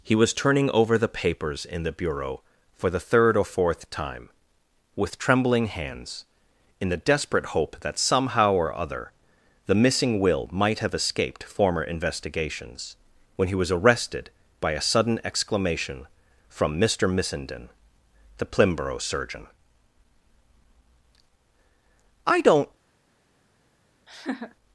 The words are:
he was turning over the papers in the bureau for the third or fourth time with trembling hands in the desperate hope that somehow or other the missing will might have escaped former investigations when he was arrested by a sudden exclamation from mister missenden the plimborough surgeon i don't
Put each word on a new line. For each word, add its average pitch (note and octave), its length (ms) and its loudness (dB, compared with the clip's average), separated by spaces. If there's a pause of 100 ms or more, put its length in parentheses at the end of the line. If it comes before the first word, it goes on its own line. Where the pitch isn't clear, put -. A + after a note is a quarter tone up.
he G#2+ 120 2
was A2 180 4
turning C#3 380 2
over A2+ 260 4
the A2 100 0
papers D#2+ 580 -4
in E2+ 180 -8
the D#2 80 -2
bureau C#2 500 -6 (360)
for F#2+ 120 -2
the F2 100 -2
third A#2 380 4
or G2 80 2
fourth - 440 -2
time B1+ 400 -10 (680)
with G2+ 220 -2
trembling B2 500 2
hands - 580 -10 (540)
in F#2+ 100 -2
the F2 80 0
desperate G#2+ 500 0
hope - 340 -2
that - 180 -6
somehow A#2+ 540 2
or E2 220 0
other C2 380 -8 (540)
the F#2+ 80 4
missing A#2+ 440 2
will D#2+ 320 2
might G2+ 280 0
have G2 160 -2
escaped - 480 -4
former F2 400 0
investigations D#2 1120 -6 (400)
when F#2+ 120 0
he F#2+ 80 -2
was F#2 160 0
arrested F2 600 2 (280)
by D#2+ 120 -2
a D2+ 100 -4
sudden A2+ 420 0
exclamation E2 840 -4 (400)
from D#2 320 -2
mister A2 280 2
missenden C#2 640 -4 (680)
the - 80 -4
plimborough D2+ 560 0
surgeon B1+ 440 -8 (2750)
i F4 160 4
don't D#3+ 280 6 (2000)